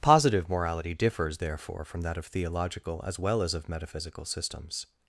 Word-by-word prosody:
Positive 140 Hz, -, +8 dB
morality 85 Hz, -1 st, 0 dB
differs 80 Hz, -6 st, +2 dB
therefore 80 Hz, -2 st, -5 dB
from 85 Hz, -, -7 dB
that 85 Hz, +1 st, -3 dB
of 85 Hz, -, -6 dB
theological 85 Hz, -2 st, -3 dB
as 95 Hz, -1 st, -4 dB
well 100 Hz, +5 st, +2 dB
as 90 Hz, +1 st, +2 dB
of 80 Hz, -1 st, -6 dB
metaphysical 80 Hz, -1 st, -7 dB
systems. -, -, -3 dB
85 Hz, 165 wpm, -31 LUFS, 80-95 Hz, -, Positive